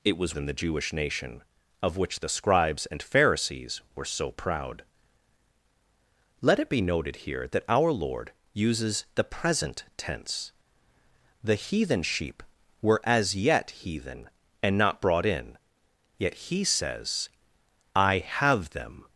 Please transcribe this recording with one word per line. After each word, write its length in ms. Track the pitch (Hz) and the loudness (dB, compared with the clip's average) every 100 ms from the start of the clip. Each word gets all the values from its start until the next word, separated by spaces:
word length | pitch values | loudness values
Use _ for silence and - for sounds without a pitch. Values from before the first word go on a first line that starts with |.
It 140 | 104 85 | 0 0
was 180 | 87 | -2
than 160 | 76 71 | -2 -4
the 60 | |
Jewish 400 | 71 85 76 - | -2 -2 -2 -2
nation, 500 | 80 73 - 64 60 _ _ _ _ | -2 -2 -4 -8 -12 _ _ _ _
of 140 | 95 87 | -2 0
which 240 | 90 - | -2 -2
the 80 | 78 | -6
Scribes 580 | - - 92 80 76 - | -2 4 4 4 0 -8
and 160 | 78 | -10
Pharisees 800 | - 135 143 76 - 67 62 - _ | 0 4 4 4 -2 -6 -10 -12 _
were 100 | - | -10
so 260 | 69 - 71 | -8 -4 -6
proud. 520 | - 92 78 65 58 - _ _ _ _ _ _ _ _ _ _ _ _ _ _ _ | -4 -4 -4 -4 -12 -18 _ _ _ _ _ _ _ _ _ _ _ _ _ _ _
Let 180 | 127 208 | 2 4
it 120 | 311 | 2
be 100 | 135 | 0
noted 380 | 87 85 73 - | 2 0 -2 -8
here 300 | - 65 64 | -8 -6 -2
that 140 | 98 - | -4 2
our 240 | 120 165 | 2 4
Lord 400 | 123 71 62 57 _ _ | 0 -2 -4 -10 _ _
uses 500 | 104 110 113 110 101 - - | -2 0 0 -2 -4 -4 -2
the 80 | |
present 600 | - - 165 160 151 - - - | -2 -2 -2 0 -2 -8 -14 -12
tense. 540 | - 62 - - - _ _ _ _ _ _ _ _ _ | -8 -8 -8 -8 -10 _ _ _ _ _ _ _ _ _
The 120 | 107 107 | 0 0
heathen 460 | - 202 202 110 | 2 0 2 2
sheep 400 | 80 - 71 - - _ _ _ | 0 -4 -6 -10 -20 _ _ _
were 200 | 107 107 | 4 4
as 320 | - 120 95 95 | 4 2 2 0
yet 360 | 117 147 - | 2 2 0
heathen, 580 | - - 76 65 64 - _ _ _ | -10 -8 -8 -8 -14 -16 _ _ _
and 140 | 101 98 | 0 4
not 240 | 104 - | 2 4
brought 240 | 98 85 107 | 2 4 2
in: 320 | 76 57 - _ _ _ _ _ _ | -2 -6 -20 _ _ _ _ _ _
yet 160 | 92 | -4
He 300 | - - 180 | -4 -6 -2
says," 640 | 190 - 73 57 55 - - _ _ _ _ _ _ 95 | 0 0 -2 -6 -6 -6 -8 _ _ _ _ _ _ 4
I 240 | 98 95 | 4 4
have 500 | - - 143 120 82 | -2 0 2 2 0
them." 360 | - 58 60 - | -10 -12 -14 -20